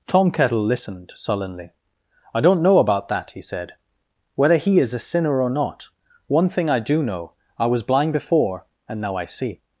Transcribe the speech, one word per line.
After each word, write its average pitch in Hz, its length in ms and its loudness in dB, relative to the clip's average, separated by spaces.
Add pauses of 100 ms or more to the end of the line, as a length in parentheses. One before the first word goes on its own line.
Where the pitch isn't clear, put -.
Tom 190 240 4
Kettle 120 320 0
listened 104 520 -4
sullenly. 92 560 -6 (640)
"I 113 80 0
don't 170 200 4
know 185 180 6
about 101 280 0
that," 95 240 -6
he 95 100 -14
said, 90 320 -8 (600)
"whether 156 220 4
He 196 220 2
is 123 140 0
a 120 60 -4
sinner 151 420 0
or 127 80 0
not. 131 380 -6 (400)
One 170 220 2
thing 170 200 -2
I 131 100 2
do 147 220 0
know: 92 300 -6 (260)
I 117 100 0
was 120 160 0
blind 147 280 0
before, 135 540 0 (240)
and 113 100 -8
now 101 160 -4
I 90 100 -4
see." 107 360 -8 (200)